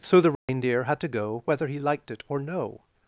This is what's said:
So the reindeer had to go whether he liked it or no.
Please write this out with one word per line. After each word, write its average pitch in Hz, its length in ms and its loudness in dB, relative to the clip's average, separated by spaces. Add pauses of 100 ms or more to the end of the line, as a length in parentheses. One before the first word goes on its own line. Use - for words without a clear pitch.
So - 160 6
the 165 120 6
reindeer 127 540 -2
had 147 160 0
to 127 60 -4
go 113 380 -4
whether 151 220 0
he 143 140 -6
liked 147 280 -2
it 113 200 -10
or 143 100 -4
no. 143 440 -8 (240)